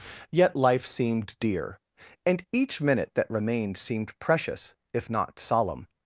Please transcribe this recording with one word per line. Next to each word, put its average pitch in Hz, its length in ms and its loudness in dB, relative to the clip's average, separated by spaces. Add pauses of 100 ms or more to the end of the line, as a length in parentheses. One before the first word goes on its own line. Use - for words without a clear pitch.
(300)
Yet 175 240 4
life 127 280 4
seemed 117 560 -2
dear 95 400 -2 (460)
and 180 260 2
each 262 300 -2
minute 139 320 2
that - 160 0
remained 110 480 -2
seemed 110 400 -6
precious - 560 -2 (200)
if 117 180 -4
not 110 260 -2
solemn. 98 500 0 (180)